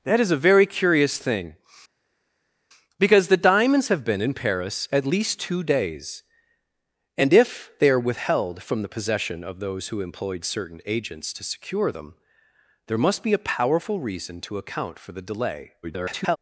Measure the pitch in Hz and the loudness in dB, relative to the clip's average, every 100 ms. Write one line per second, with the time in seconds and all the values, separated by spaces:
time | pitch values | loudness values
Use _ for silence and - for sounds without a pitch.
0 | - 226 214 147 165 196 196 - 180 160 | 2 2 4 4 6 6 6 2 2 4
1 | 143 - - 107 85 80 _ - - _ | 4 0 -2 -2 -4 -12 _ -20 -20 _
2 | _ _ _ _ _ _ _ _ _ _ | _ _ _ _ _ _ _ _ _ _
3 | 196 202 180 185 185 196 247 285 269 170 | 6 6 6 4 6 6 4 2 2 0
4 | 113 98 117 135 113 92 92 - - 143 | 0 0 0 0 -2 -2 -4 -6 -2 0
5 | 135 190 214 - - 180 156 139 92 76 | 0 -2 -2 -6 -4 -4 0 0 0 -6
6 | 71 - _ _ _ _ _ _ _ _ | -12 -14 _ _ _ _ _ _ _ _
7 | _ - 135 180 247 - - _ 147 131 | _ 0 6 6 6 -4 -18 _ 4 4
8 | 120 120 - 151 92 87 - 113 104 117 | 0 -4 0 0 0 -8 -6 -4 -4 -6
9 | 104 107 - 85 87 92 98 95 - 107 | -4 -4 -4 -8 -10 -8 -6 -6 -6 -6
10 | 90 - 98 92 - 110 87 82 - 113 | -8 -8 -8 -6 -6 -6 -8 -12 -6 -6
11 | 104 80 - - - - - 196 185 82 | -6 -10 -10 -8 -10 -10 -8 -4 -4 -4
12 | 76 - _ _ _ _ _ _ - 113 | -12 -18 _ _ _ _ _ _ -6 0
13 | 147 202 113 104 - - 123 160 - 202 | 2 0 0 -2 -2 -2 0 0 -2 -6
14 | 123 92 - 87 - 101 - - 107 - | -4 -6 -10 -12 -8 -8 -8 -8 -8 -10
15 | - 92 92 104 120 76 69 _ 87 90 | -14 -14 -10 -6 -4 -6 -14 _ -10 -8
16 | 90 - 175 165 | -8 -4 -2 -2